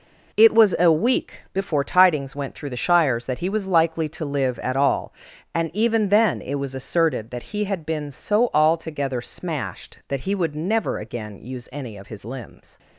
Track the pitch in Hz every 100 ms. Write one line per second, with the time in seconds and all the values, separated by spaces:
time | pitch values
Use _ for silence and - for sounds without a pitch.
0 | _ _ _ - 220 220 208 185 175 160
1 | 226 240 - - - 185 - 147 139 180
2 | 185 151 135 143 135 - 143 123 - 175
3 | 151 120 - 127 180 208 190 175 160 -
4 | 156 - 147 143 131 120 123 131 139 101
5 | 95 _ - - _ 165 165 208 226 220
6 | 202 202 220 117 - 139 139 131 - 175
7 | 165 127 110 123 - 208 202 190 156 156
8 | 147 143 - 208 240 151 156 160 165 147
9 | 139 127 - - 180 151 98 - - -
10 | _ 139 180 196 170 147 175 220 165 104
11 | - 120 107 101 120 127 120 143 127 101
12 | 101 107 110 131 80 67 - - _